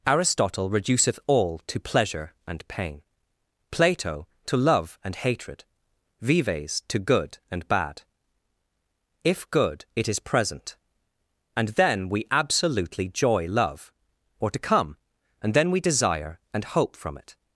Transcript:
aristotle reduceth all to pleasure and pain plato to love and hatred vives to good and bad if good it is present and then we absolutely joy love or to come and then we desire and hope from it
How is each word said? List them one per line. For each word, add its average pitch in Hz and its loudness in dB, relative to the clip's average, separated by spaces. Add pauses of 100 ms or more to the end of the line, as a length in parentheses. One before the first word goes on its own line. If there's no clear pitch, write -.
aristotle 123 2
reduceth 110 2
all 92 4
to - -4
pleasure 95 -2 (140)
and 85 -8
pain 78 -8 (680)
plato 90 0 (200)
to 139 0
love 123 2
and 92 -6
hatred - -6 (560)
vives 110 0
to - -4
good 95 0 (140)
and 90 -6
bad 82 -2 (1200)
if - -2
good 101 0 (100)
it 113 0
is 104 -2
present - -4 (800)
and 113 0
then 107 2
we 104 -2
absolutely 131 0
joy 101 2
love 92 -2 (480)
or 107 0
to - -6
come 101 0 (440)
and 107 -2
then 160 4
we 185 0
desire 87 0 (120)
and 107 -4
hope - 0
from 71 -8
it - -20 (180)